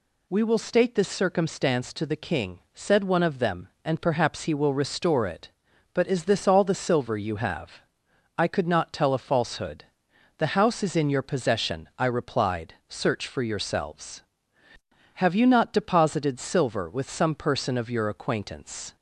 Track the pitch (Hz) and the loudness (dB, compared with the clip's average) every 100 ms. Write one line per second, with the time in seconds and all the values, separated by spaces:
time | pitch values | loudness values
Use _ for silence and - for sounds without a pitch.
0 | _ _ _ 190 220 226 - 233 240 - | _ _ _ 0 2 0 2 2 4 2
1 | 190 - 185 - 165 - 147 123 127 - | -2 0 0 0 -2 0 0 0 -4 -6
2 | 147 151 - 156 95 90 _ - - 202 | -4 -4 -2 -2 -2 -8 _ -18 2 2
3 | 190 180 170 131 117 90 95 _ 151 160 | 4 2 2 2 -2 -2 -12 _ -4 -2
4 | 170 156 160 - - 147 147 139 139 - | 0 2 0 0 -4 0 0 0 -2 -2
5 | 180 135 98 80 - _ _ _ _ - | 0 2 0 -6 -16 _ _ _ _ -4
6 | 175 185 196 202 - 190 196 185 - 160 | 0 -2 2 2 6 4 4 -2 2 0
7 | 120 107 104 101 110 82 85 - _ _ | 0 -4 -4 -2 -4 -4 -10 -20 _ _
8 | _ _ _ - 170 - 170 170 - - | _ _ _ -2 0 0 0 0 -2 0
9 | 143 135 - 131 117 - 90 78 - _ | 0 0 0 0 0 -6 -10 -10 -20 _
10 | _ _ _ _ 156 196 226 - 196 165 | _ _ _ _ -2 2 2 2 -2 0
11 | 147 139 - 135 127 113 - 82 78 - | 2 0 -2 -2 0 0 -2 -6 -10 -4
12 | 127 120 - 127 101 87 80 - _ - | -2 -2 -2 0 2 0 -8 -20 _ -2
13 | 175 - - - 117 101 - 92 76 - | -2 -2 -4 -4 -2 -4 -2 -4 -4 -12
14 | - - _ _ _ _ _ - _ _ | -16 -18 _ _ _ _ _ -20 _ _
15 | _ - 185 185 254 247 - 208 - 175 | _ -2 0 4 6 6 4 -2 2 4
16 | 156 160 143 127 - 190 131 101 82 110 | 4 2 -2 -4 -2 0 2 -2 -6 -6
17 | 135 - 165 151 156 135 - 123 117 117 | -8 -2 -2 0 -2 -2 -2 -4 -2 -2
18 | 107 104 - 110 - 76 - - - _ | -2 -4 -4 -4 -6 -12 -14 -14 -14 _